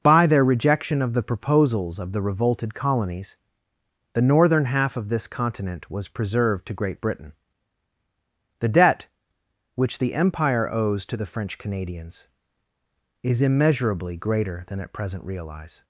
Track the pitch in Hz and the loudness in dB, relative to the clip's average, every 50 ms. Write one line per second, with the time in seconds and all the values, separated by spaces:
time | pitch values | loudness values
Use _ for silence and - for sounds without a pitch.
0 | _ 147 156 165 175 156 156 143 135 127 131 117 - 147 151 151 - - 151 139 | _ 8 6 8 6 6 6 4 6 4 2 4 4 2 2 2 0 -4 -2 -2
1 | 131 120 117 123 110 - 120 - - - 151 151 151 131 117 104 90 85 85 104 | -2 -2 -2 -4 -2 -2 -6 -6 -2 2 4 4 4 4 2 -2 -2 -4 -6 -6
2 | 92 90 98 104 98 101 98 95 120 120 120 - 120 107 - - - 139 135 120 | -8 -4 -4 -2 -2 -2 -2 0 0 0 0 0 -4 -8 -6 -4 -2 0 0 0
3 | 104 90 87 90 98 - - _ _ _ _ _ _ _ _ _ _ _ _ _ | -2 -2 -4 -8 -10 -12 -16 _ _ _ _ _ _ _ _ _ _ _ _ _
4 | _ _ _ 120 123 131 143 156 170 170 160 156 143 120 131 139 135 135 - 123 | _ _ _ 2 4 4 6 6 6 6 4 2 2 0 0 -2 -2 -2 -4 -6
5 | 104 104 117 110 - - - - 120 120 - - 98 92 87 82 - _ 78 101 | -4 -4 -4 -4 -4 -6 -6 -4 -4 -4 -4 -6 -6 -6 -6 -8 -10 _ -8 -8
6 | 98 - _ - 113 98 104 120 120 113 104 92 _ - 98 - 104 95 87 - | -8 -8 _ -6 -4 -2 0 0 2 2 0 -2 _ -10 -6 -4 -4 -6 -4 -4
7 | - 110 95 - 80 73 _ _ _ _ _ _ _ _ _ _ _ _ _ _ | -4 -4 -4 -4 -10 -20 _ _ _ _ _ _ _ _ _ _ _ _ _ _
8 | _ _ _ _ _ _ _ _ _ _ _ _ 120 113 107 165 180 165 - - | _ _ _ _ _ _ _ _ _ _ _ _ -4 2 6 6 6 6 4 0
9 | - _ _ _ _ _ _ _ _ _ _ _ _ _ _ - 127 120 - - | -8 _ _ _ _ _ _ _ _ _ _ _ _ _ _ -2 -2 -2 0 -2
10 | 131 123 - 135 175 190 - - 156 143 127 117 110 - - 113 110 107 104 98 | -2 -2 0 2 0 0 2 0 0 0 2 0 0 -2 -2 -2 0 0 -2 -2
11 | - - - 107 107 - - 113 104 95 - _ - 107 98 95 92 87 87 85 | -4 -6 -6 -6 -6 -8 -6 -8 -8 -8 -10 _ -8 -6 -6 -6 -6 -6 -8 -10
12 | 80 82 - - - _ _ _ _ _ _ _ _ _ _ _ _ _ _ _ | -12 -12 -14 -16 -16 _ _ _ _ _ _ _ _ _ _ _ _ _ _ _
13 | _ _ _ _ - 127 123 117 139 135 135 139 147 160 147 - 127 110 101 85 | _ _ _ _ -2 -2 0 2 2 2 4 4 4 2 2 2 0 -2 -2 -2
14 | 90 87 87 87 - 107 110 107 107 98 87 87 90 - 98 98 87 - - - | -4 -8 -8 -6 -2 -2 0 0 -2 -2 -6 -10 -10 -8 -8 -8 -8 -10 -8 -8
15 | 107 95 95 90 - 92 95 90 82 78 76 76 78 80 - - _ | -6 -6 -6 -8 -8 -8 -8 -8 -8 -10 -12 -14 -14 -16 -18 -18 _